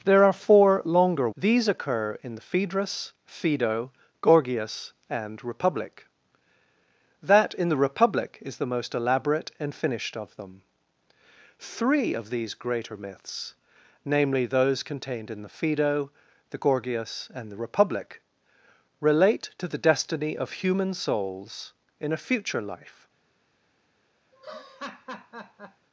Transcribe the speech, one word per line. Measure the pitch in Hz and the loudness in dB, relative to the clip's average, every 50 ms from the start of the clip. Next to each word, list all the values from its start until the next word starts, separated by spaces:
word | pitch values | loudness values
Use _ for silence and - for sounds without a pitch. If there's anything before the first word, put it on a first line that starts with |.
| - | 4
There | 190 196 196 202 | 6 8 8 8
are | 196 185 | 6 4
four | - - - 208 202 202 196 190 190 - | 0 4 6 8 8 8 8 6 2 0
longer: | 165 165 180 180 185 175 143 127 113 104 | 2 4 4 4 4 2 0 -2 -2 -2
these | - 139 208 233 247 220 | 0 2 2 2 4 2
occur | 220 180 - - 143 123 113 107 107 104 - - | 0 -2 -2 -2 -4 -2 -2 -2 -4 -6 -8 -10
in | 123 113 | -10 -12
the | 104 | -12
Phaedrus, | - - - 185 196 180 190 196 202 190 - - - - _ _ _ | -10 -4 -2 -2 -2 0 -2 -4 -4 -4 -6 -10 -12 -14 _ _ _
Phaedo, | _ - - - 165 151 131 123 110 110 113 120 131 _ _ _ _ _ _ | _ -14 -4 -2 0 0 2 0 0 0 -2 -6 -8 _ _ _ _ _ _
Gorgias, | - 156 165 165 135 127 123 113 107 110 - - - - _ _ _ | 6 6 6 6 6 2 -4 -4 -4 -6 -10 -14 -14 -16 _ _ _
and | _ 143 120 110 104 107 107 - | _ -6 -6 -6 -6 -10 -10 -10
Republic. | 120 113 _ - 185 156 117 98 - _ - - _ _ _ _ _ _ _ _ _ _ _ _ _ _ _ _ _ _ _ _ _ _ _ | -10 -6 _ 0 0 0 0 -8 -8 _ -20 -20 _ _ _ _ _ _ _ _ _ _ _ _ _ _ _ _ _ _ _ _ _ _ _
That | - 143 196 214 214 - - | 2 6 6 6 6 2 -2
in | - 175 170 | -2 0 0
the | 160 | 2
Republic | 131 139 135 - - 226 226 170 120 107 - - - | 2 2 0 4 2 2 4 4 -2 -4 -4 -12 -12
is | - 139 123 | -12 -12 -6
the | - 147 | -6 -4
most | 123 127 123 117 - - | -2 -2 -4 -4 -4 -4
elaborate | 123 120 123 127 135 131 143 147 160 160 - _ _ | -2 0 0 0 0 2 0 -2 -2 -4 -8 _ _
and | 151 143 139 | -8 -8 -6
finished | - - 147 123 107 - - - | -4 -4 -4 -4 -4 -6 -8 -8
of | 117 107 - _ | -10 -12 -12 _
them. | - 101 95 92 98 _ _ _ _ _ _ _ _ _ _ _ _ _ _ _ - - _ _ _ | -16 -16 -16 -16 -20 _ _ _ _ _ _ _ _ _ _ _ _ _ _ _ -20 -20 _ _ _
Three | - - - - 233 254 294 294 247 180 123 | -18 -16 -6 -2 2 2 2 2 0 -2 -4
of | 113 107 104 | -4 -6 -6
these | 123 120 113 104 - | -4 -4 -4 -6 -8
greater | _ - 123 120 117 110 - 110 | _ -4 -4 -4 -4 -4 -8 -12
myths, | 98 101 98 95 - _ - - - - - - _ _ _ _ _ _ _ _ _ _ | -10 -10 -12 -12 -14 _ -14 -12 -12 -12 -14 -16 _ _ _ _ _ _ _ _ _ _
namely | 139 143 147 143 139 135 131 123 | -2 0 2 2 2 2 0 0
those | 107 131 131 131 135 135 127 | 0 2 2 2 2 0 -2
contained | - - 151 135 - 135 127 113 107 104 | -6 -8 -10 -10 -8 -8 -8 -8 -8 -10
in | 113 104 104 | -10 -12 -12
the | 104 | -16
Phaedo, | - - - 156 151 147 147 147 143 147 143 139 _ _ _ _ _ _ _ _ | -8 -4 -2 -2 0 0 0 0 0 -2 -4 -6 _ _ _ _ _ _ _ _
the | - | -12
Gorgias | - - 147 135 127 107 127 120 113 113 - - - - - 196 | 0 2 2 2 2 0 -4 -4 -4 -6 -8 -12 -14 -14 -12 -12
and | 135 113 107 | -12 -12 -10
the | 101 98 | -8 -10
Republic, | 117 - - - 208 180 120 101 95 _ - - _ _ _ _ _ _ _ _ _ _ _ _ _ _ _ _ | -10 -4 2 2 2 2 2 -6 -6 _ -20 -20 _ _ _ _ _ _ _ _ _ _ _ _ _ _ _ _
relate | 147 151 151 156 180 202 240 - - - _ - | 2 2 4 6 4 4 4 0 -6 -14 _ -10
to | 185 | -8
the | 156 - 127 - | -6 -6 2 2
destiny | 165 151 - - - 180 151 151 156 - | 2 2 2 0 -6 -4 -4 -4 -6 -4
of | - 135 - - - - | -6 -6 -8 -8 -2 0
human | 185 185 190 190 190 185 | 0 0 0 0 -4 -4
souls | - - - 127 107 98 95 92 95 98 113 - - - - _ _ _ _ _ _ | -4 -2 -2 0 0 -2 -4 -6 -8 -12 -14 -16 -16 -16 -18 _ _ _ _ _ _
in | - 147 | -4 -4
a | 160 | -4
future | - - - 254 220 202 - - 123 | -4 -2 -4 -4 -2 -2 -4 -6 -4
life. | 104 101 92 - - - - _ _ _ _ _ _ _ _ _ _ _ _ _ _ _ _ _ _ _ _ _ _ _ _ _ _ _ _ 539 - - - - - - - - 277 240 - - _ - 240 - - _ - 233 202 _ _ _ 208 196 _ _ _ _ | -6 -6 -10 -12 -16 -20 -20 _ _ _ _ _ _ _ _ _ _ _ _ _ _ _ _ _ _ _ _ _ _ _ _ _ _ _ _ _ -18 -18 -16 -16 -18 -20 -16 -14 -14 -14 -14 -16 _ -18 -18 -18 -18 _ -18 -18 -18 _ _ _ -20 -20 _ _ _ _